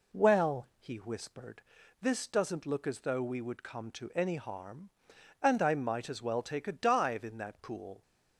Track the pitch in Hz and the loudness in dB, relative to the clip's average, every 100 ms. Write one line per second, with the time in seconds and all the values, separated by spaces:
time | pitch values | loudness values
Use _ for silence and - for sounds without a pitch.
0 | _ 190 214 202 165 135 - _ - 113 | _ 4 8 8 4 0 -8 _ -10 -10
1 | 107 110 - - 120 110 _ - - _ | -6 -8 -8 -14 -14 -16 _ -20 -20 _
2 | 240 247 - 214 185 170 143 143 147 120 | -2 -2 0 0 2 -2 -2 -2 -2 -4
3 | 143 127 123 127 117 120 - 117 113 - | -2 0 0 -2 -4 -8 -10 -10 -10 -10
4 | 123 - 185 165 123 98 92 123 196 _ | -6 -2 0 -2 -6 -10 -10 -14 -18 _
5 | - - - _ 277 247 156 151 120 113 | -20 -20 -20 _ 2 6 4 4 0 -2
6 | 120 123 120 117 - 147 - 151 233 254 | -4 -6 -2 -2 -2 -6 -4 0 2 4
7 | 147 110 113 110 104 - - 107 95 98 | 2 -2 -6 -8 -10 -10 -10 -8 -8 -16
8 | _ _ _ | _ _ _